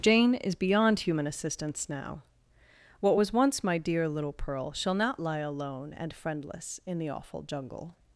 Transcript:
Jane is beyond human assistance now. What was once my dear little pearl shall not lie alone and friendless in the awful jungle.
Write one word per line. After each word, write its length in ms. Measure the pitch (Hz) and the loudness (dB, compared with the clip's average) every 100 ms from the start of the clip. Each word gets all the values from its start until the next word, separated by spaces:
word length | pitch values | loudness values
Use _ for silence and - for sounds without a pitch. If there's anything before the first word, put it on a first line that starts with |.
Jane 340 | 214 226 240 | 8 8 6
is 200 | 247 196 | 4 0
beyond 460 | 175 180 202 220 208 | 0 4 6 6 4
human 260 | - 156 147 | 2 0 0
assistance 600 | - 160 - 151 147 - | -4 -6 -4 -6 -6 -6
now. 360 | 139 120 143 _ _ _ _ _ _ - _ | -6 -8 -12 _ _ _ _ _ _ -20 _
What 160 | 202 | 4
was 180 | 196 202 | 4 4
once 300 | 226 277 - | 4 4 2
my 160 | 196 170 | 0 0
dear 300 | 160 165 160 | 0 0 0
little 240 | 151 147 | -2 -6
pearl 400 | 143 - 135 131 | -6 -6 -4 -6
shall 220 | 143 190 | -4 -2
not 260 | 190 233 - | 0 0 -2
lie 200 | 165 156 | -4 -2
alone 520 | 147 143 143 131 147 | -4 -6 -6 -8 -10
and 220 | - 165 | -8 -10
friendless 680 | - 165 151 135 - - - | -6 -6 -6 -8 -12 -12 -12
in 140 | - 170 | -8 -6
the 100 | 160 | -4
awful 320 | 135 - - | -6 -10 -14
jungle. 560 | 147 147 131 110 170 170 _ | -8 -10 -8 -12 -14 -16 _